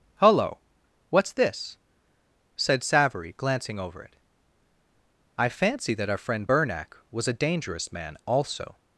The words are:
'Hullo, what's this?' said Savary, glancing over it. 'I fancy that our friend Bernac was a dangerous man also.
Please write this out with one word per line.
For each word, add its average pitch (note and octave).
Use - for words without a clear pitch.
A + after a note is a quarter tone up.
'Hullo, F3+
what's F#3
this?' -
said C3
Savary, B2
glancing B2+
over F2
it. -
'I A#2+
fancy G#3
that G2+
our G2+
friend G#2+
Bernac B2
was A2+
a B2
dangerous D3
man D#2+
also. -